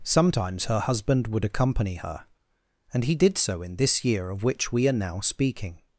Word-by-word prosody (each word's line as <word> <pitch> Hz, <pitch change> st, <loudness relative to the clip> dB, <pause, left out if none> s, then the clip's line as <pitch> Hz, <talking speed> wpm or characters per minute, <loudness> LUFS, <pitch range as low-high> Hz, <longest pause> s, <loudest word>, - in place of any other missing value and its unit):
Sometimes 95 Hz, -, +2 dB
her 110 Hz, -1 st, 0 dB
husband 125 Hz, +1 st, 0 dB
would 110 Hz, 0 st, -2 dB
accompany 115 Hz, -3 st, -1 dB
her, 85 Hz, -, -10 dB, 0.7 s
and 125 Hz, -, 0 dB
he 160 Hz, +7 st, +1 dB
did 190 Hz, +4 st, +4 dB
so 90 Hz, -2 st, +1 dB
in 90 Hz, 0 st, -11 dB
this 135 Hz, +3 st, +3 dB
year 100 Hz, -7 st, 0 dB
of 100 Hz, +3 st, -8 dB
which 130 Hz, -1 st, 0 dB
we 120 Hz, +3 st, +3 dB
are 130 Hz, -4 st, +1 dB
now 95 Hz, -2 st, -5 dB
speaking. 100 Hz, -, -2 dB
115 Hz, 190 wpm, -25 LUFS, 95-130 Hz, 0.7 s, did